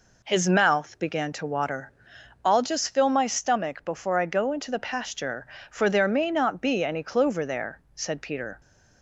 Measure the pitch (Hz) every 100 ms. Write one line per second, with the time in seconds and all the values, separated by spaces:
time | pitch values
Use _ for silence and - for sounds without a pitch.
0 | _ _ - 196 180 190 185 151 151 -
1 | 160 156 151 147 151 143 143 135 131 _
2 | - - - _ 185 214 247 320 - 269
3 | 269 269 254 - - 240 160 147 - 165
4 | 196 180 170 190 240 294 269 240 - 254
5 | - - 139 120 - - - - 214 202
6 | 196 240 330 320 247 180 269 233 147 160
7 | 151 240 285 180 143 127 107 - _ -
8 | - 151 - 139 117 - _ _ _ _